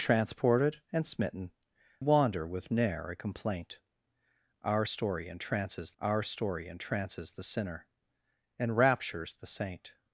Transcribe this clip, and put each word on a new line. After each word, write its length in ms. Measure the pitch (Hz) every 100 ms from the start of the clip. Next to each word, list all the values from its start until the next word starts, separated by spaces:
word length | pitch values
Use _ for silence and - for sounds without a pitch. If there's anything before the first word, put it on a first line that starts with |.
Transported 800 | - 113 110 - 127 120 143 151 _
and 140 | 165
smitten, 460 | 156 - 98 95 92 _ _ _ _ _
wander 480 | 139 147 131 95 80
with 240 | 90 -
ne'er 380 | 113 113 80 82
a 80 | 90
complaint; 640 | 104 92 110 92 - - _ _ _ _ _ _ _ _
Our 240 | - 107
story 480 | 107 - 104 85 85
entrances 640 | 87 - 107 95 - 82 -
Our 240 | 101 107
story 480 | 104 - 107 85 85
entrances 640 | 90 - 107 95 - 80
the 100 | -
sinner, 460 | - - 95 82 _ _ _ _ _ _ _ -
enraptures 760 | 117 113 131 127 - 87 82
the 140 | - 92
saint. 480 | - 98 90 - _ _